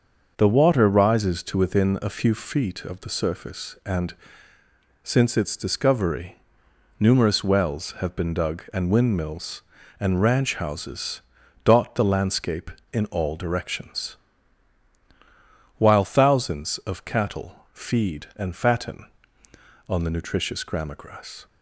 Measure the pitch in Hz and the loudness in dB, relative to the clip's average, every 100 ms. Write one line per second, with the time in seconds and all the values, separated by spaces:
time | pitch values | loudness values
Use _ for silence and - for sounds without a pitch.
0 | _ _ _ - 104 120 160 143 107 101 | _ _ _ 2 4 6 4 6 6 6
1 | 101 113 98 87 - 95 92 101 95 98 | 6 4 2 -2 -2 0 2 2 2 0
2 | 104 - 120 110 - 147 107 - - 92 | -4 0 0 0 -4 -4 -4 -6 -12 -12
3 | - - 95 - - - - - - 92 | -10 -4 -2 -4 -10 -14 -16 -14 -4 -4
4 | 87 - - - - _ _ _ _ _ | -4 -8 -20 -20 -20 _ _ _ _ _
5 | - 131 120 - 101 - 101 - 131 127 | -2 2 2 0 -2 -4 -6 0 0 2
6 | 90 69 90 - _ _ _ _ _ _ | 0 -2 -8 -16 _ _ _ _ _ _
7 | 107 127 110 - 98 98 85 73 - - | 4 6 4 2 2 2 2 -4 -10 -6
8 | 90 - 85 85 80 82 - 101 87 110 | -6 -2 -4 -2 -2 -4 -8 -4 2 2
9 | 123 95 76 80 - - _ _ - _ | 2 0 -4 -8 -12 -14 _ _ -20 _
10 | 98 92 110 127 135 - 80 73 - 62 | -2 2 2 2 -2 -4 -6 -8 -10 -10
11 | - - _ _ _ _ - 117 120 - | -10 -12 _ _ _ _ 4 4 4 0
12 | 101 98 98 - - 82 - - _ 117 | 2 2 0 -4 -6 -8 -8 -20 _ -4
13 | 104 87 76 80 87 87 - - - - | -2 -2 -4 -4 -4 -4 -4 -12 -10 -12
14 | - - _ _ _ _ _ _ _ _ | -12 -16 _ _ _ _ _ _ _ _
15 | _ _ _ _ _ _ _ _ 110 107 | _ _ _ _ _ _ _ _ 4 4
16 | 95 - 139 135 - 76 78 - - 92 | 4 4 4 2 -2 -8 -8 -8 -8 -8
17 | - 117 101 - - - _ - - 120 | -4 -4 -4 -8 -14 -18 _ -18 -2 -2
18 | 104 76 - - 95 - 120 120 - - | 0 -6 -14 -8 -8 0 0 0 -4 -14
19 | - _ _ _ _ - _ _ - 90 | -18 _ _ _ _ -20 _ _ -4 -2
20 | 82 82 - 95 - - - 85 78 73 | -2 -4 -4 -6 -4 -8 -6 -6 -6 -12
21 | - - - - - _ | -16 -18 -18 -20 -20 _